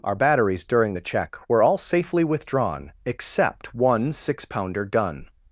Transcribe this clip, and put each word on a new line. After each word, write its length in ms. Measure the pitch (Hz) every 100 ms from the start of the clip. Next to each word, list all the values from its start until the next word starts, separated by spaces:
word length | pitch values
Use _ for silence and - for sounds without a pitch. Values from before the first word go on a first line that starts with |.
Our 120 | 95
batteries 500 | 101 135 143 104 92
during 300 | - 120 110
the 80 | 90
check 360 | - 110 87 - -
were 140 | 117
all 160 | 120 190
safely 460 | - 175 175 170
withdrawn 680 | 165 151 - 135 107 71 73 -
except 720 | 123 117 - - 175 - -
one 380 | 117 127 113 135
six 320 | 156 - 139
pounder 400 | - 113 92 95
gun. 440 | 101 113 98 69 - _ _